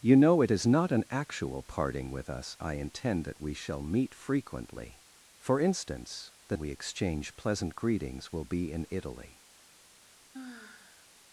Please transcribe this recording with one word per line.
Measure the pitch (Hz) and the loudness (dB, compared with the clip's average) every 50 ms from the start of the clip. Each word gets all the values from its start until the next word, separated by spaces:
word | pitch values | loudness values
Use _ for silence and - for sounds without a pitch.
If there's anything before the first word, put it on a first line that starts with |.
| - | 8
You | 113 131 | 10 10
know, | 135 143 160 175 165 | 10 10 10 8 6
it | 127 101 | 6 4
is | 110 92 - | 4 4 6
not | 117 127 160 175 180 | 6 6 6 4 2
an | 143 113 - - | 2 0 0 0
actual | 123 135 147 - - - - 67 65 67 | -4 -6 -4 -6 -6 -6 -4 -4 -4 -6
parting | - - - - 78 67 62 69 65 65 | -10 -8 -4 -2 -2 0 -2 -4 -6 -6
with | 67 67 69 | -8 -8 -6
us | - 69 64 - - - - | -8 -8 -8 -8 -12 -12 -8
I | 82 82 76 | -6 -6 -4
intend | 71 71 73 - - - 127 101 85 76 | -4 -6 -8 -8 -6 -4 -2 -2 -2 -2
that | - - - | -6 -8 -8
we | 73 76 73 | -8 -8 -8
shall | - - - 80 71 73 | -6 -6 -6 -6 -6 -4
meet | 76 90 120 131 - - | -2 0 -2 -2 -2 -6
frequently. | - - - 135 143 - - - 62 57 - - 58 57 60 - - - - - - - - - | -14 -6 -4 -4 -4 -4 -6 -10 -10 -10 -12 -12 -14 -14 -14 -16 -20 -20 -20 -20 -20 -20 -20 -20
For | - - - 127 139 | -10 0 0 2 4
instance, | 156 190 185 - - - 73 62 58 - - - - - - - - | 4 2 2 0 -4 -8 -8 -8 -8 -12 -14 -14 -14 -18 -20 -20 -6
the | - 104 | -6 -4
we | 80 76 73 | -4 -2 -6
exchange | 67 - - - - - 110 90 80 76 71 - - | -6 -8 -10 -10 -4 -2 -2 0 0 -2 -4 -8 -12
pleasant | - - 110 104 - 98 82 - | -6 -2 -2 -2 0 -2 -6 -4
greetings | - - 117 113 92 76 65 65 65 - - | -2 0 0 0 0 -2 -6 -8 -10 -10 -8
will | - 82 73 | -6 -6 -4
be | - 90 87 90 78 | -2 -2 -2 -2 -2
in | 76 82 78 - | -4 -6 -6 -4
Italy." | - 92 - 69 60 60 58 - - - - - - - - - - - - - - - - - - - - - - 262 262 254 240 226 214 208 - - - - - - - - - - - - | -6 -6 -6 -8 -12 -12 -16 -18 -20 -20 -20 -20 -20 -20 -20 -20 -20 -20 -20 -20 -20 -20 -20 -20 -20 -20 -20 -20 -16 -16 -14 -14 -16 -16 -18 -20 -20 -20 -20 -20 -20 -20 -20 -20 -20 -20 -20 -20